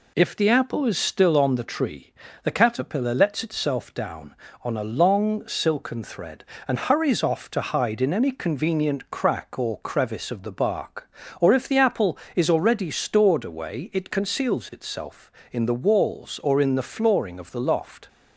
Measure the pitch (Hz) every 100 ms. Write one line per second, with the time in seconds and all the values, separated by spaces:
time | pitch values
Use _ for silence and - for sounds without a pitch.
0 | _ - 170 - 208 247 262 302 262 185
1 | - - 185 151 139 127 120 - 117 73
2 | - _ - - - - 233 - 247 147
3 | 123 123 202 - 226 - 151 127 - -
4 | 101 82 76 _ - - 120 110 107 120
5 | 180 202 214 214 - - 165 151 - 117
6 | 110 - 85 76 - - - 127 - 302
7 | 320 214 139 123 - - - 139 117 110
8 | 131 190 269 262 180 139 156 160 151 139
9 | - - 180 107 - - 120 104 - -
10 | 120 107 - 107 101 92 120 85 - -
11 | _ - - - 175 254 - 269 262 -
12 | 202 - - - 160 160 196 233 175 -
13 | - 214 208 156 92 80 80 107 180 190
14 | 185 202 196 - 254 151 - - - -
15 | 76 - - _ - 123 113 120 165 214
16 | 131 71 - - 147 139 139 131 - -
17 | 220 190 98 90 87 127 139 151 - -
18 | - _ _